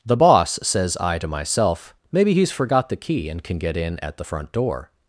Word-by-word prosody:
"'The 120 +1 +2
boss,' - - +6
says 90 -2 +1
I 85 -1 -1
to 80 - -6
myself; 75 0 -1 0.2
'maybe 200 +3 +4
he's 185 -1 +3
forgot 130 -1 0
the - - -3
key 150 - -4
and 85 +2 -10
can 90 - -6
get 80 0 -4
in 85 0 -4
at - - -9
the - - -9
front 75 +1 -8
door.' 120 +1 -3
90 Hz, 225 wpm, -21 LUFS, 80-130 Hz, 0.2 s, boss